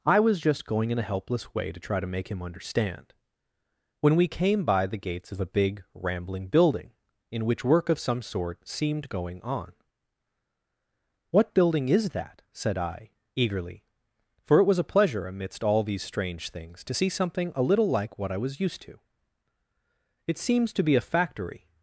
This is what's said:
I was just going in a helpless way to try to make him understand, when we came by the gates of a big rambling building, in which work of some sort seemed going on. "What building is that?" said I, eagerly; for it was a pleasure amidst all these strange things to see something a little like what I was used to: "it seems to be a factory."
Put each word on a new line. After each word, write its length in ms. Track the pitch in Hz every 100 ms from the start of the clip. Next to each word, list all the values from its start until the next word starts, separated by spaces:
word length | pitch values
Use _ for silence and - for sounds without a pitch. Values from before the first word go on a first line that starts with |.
I 140 | - 196
was 220 | 226 185
just 240 | 156 143
going 240 | - 107 113
in 80 | 117
a 140 | 104
helpless 420 | 98 - 120 -
way 180 | - 92
to 80 | 85
try 200 | - 98
to 80 | 90
make 220 | 92 -
him 120 | 95
understand, 720 | 87 92 - - 104 85 71 _ _ _ _ _ _ _ _ _
when 160 | 147
we 120 | 160 180
came 380 | - 185 208
by 220 | 139 95 95
the 100 | 104
gates 340 | 95 87 -
of 80 | 95
a 60 |
big 380 | 90 101 98 101 -
rambling 540 | 95 90 90 90 95 95
building, 460 | 156 175 95 82 _ _ _ _
in 160 | 117
which 180 | 113 117
work 240 | 120 165 165
of 120 | 160
some 240 | - 123
sort 440 | - 98 87 87 -
seemed 420 | - 151 151 143
going 300 | 110 87 90
on. 300 | 117 131 90 _ _ _ _ _ _ _ _ _ _ _ _ _ _ _ _
"What 240 | 190 220
building 340 | - 175 156 127
is 220 | 196 208
that?" 320 | - 85 - _
said 280 | - 113 92
I, 320 | 87 82 113 _ _
eagerly; 480 | - 117 98 87 90 _ _ _ _ _ _
for 180 | _ 156
it 40 |
was 160 | 190 180
a 120 | 160
pleasure 360 | 190 202 110 92
amidst 360 | 98 95 -
all 200 | 107 110
these 180 | 104 98
strange 480 | - - 92 85 -
things 340 | 87 82 87
to 100 | -
see 160 | 127 190
something 420 | - 180 - 175 139
a 60 |
little 280 | 131 208 208
like 300 | 117 104 -
what 100 | 98
I 60 | 95
was 240 | 131 139
used 200 | 190 -
to: 180 | - - _ _ _ _ _ _ _ _ _ _ _ _ -
"it 100 | 160
seems 340 | - 240 240
to 100 | -
be 100 | 156
a 60 | 135
factory." 680 | - 170 175 - 90 - _ _